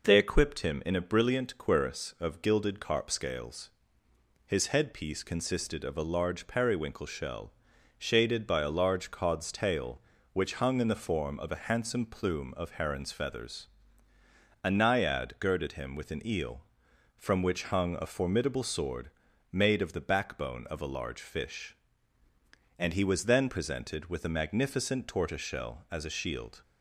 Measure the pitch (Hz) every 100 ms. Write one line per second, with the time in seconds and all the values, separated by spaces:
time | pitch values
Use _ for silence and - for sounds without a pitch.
0 | - 101 - - 143 - 87 69 85 95
1 | 90 110 120 131 127 - - 82 65 -
2 | - - 85 76 107 107 101 98 - 71
3 | - - 65 62 58 - - _ _ _
4 | _ _ _ _ _ 98 - 143 147 -
5 | 78 71 - 85 - 87 - 80 71 73
6 | 80 87 87 90 - 123 123 92 73 -
7 | 73 - 71 57 52 _ _ _ _ _
8 | - 113 117 117 107 80 73 82 92 92
9 | - - 90 80 - - 104 80 62 60
10 | _ _ _ 95 95 - 123 131 113 107
11 | - 82 71 71 80 85 - 117 113 123
12 | 113 - 98 78 65 - 85 - 78 69
13 | 73 - 71 60 58 - - _ - -
14 | _ _ _ _ _ _ 98 98 113 123
15 | 82 67 62 - 95 90 76 - 67 69
16 | - 113 110 101 62 60 - _ _ _
17 | _ _ - 95 90 90 - 95 87 87
18 | - - 90 104 127 127 123 - 69 62
19 | 60 _ _ _ _ 92 104 104 92 85
20 | - 95 101 - 69 60 60 73 71 65
21 | 60 60 - 80 60 - - _ _ _
22 | _ _ _ _ _ - _ - 87 92
23 | 95 92 110 127 135 95 80 64 - 80
24 | 85 87 85 80 78 104 139 131 - 131
25 | 110 98 85 71 - 67 58 60 - 85
26 | 76 - 90 67 57 - _ _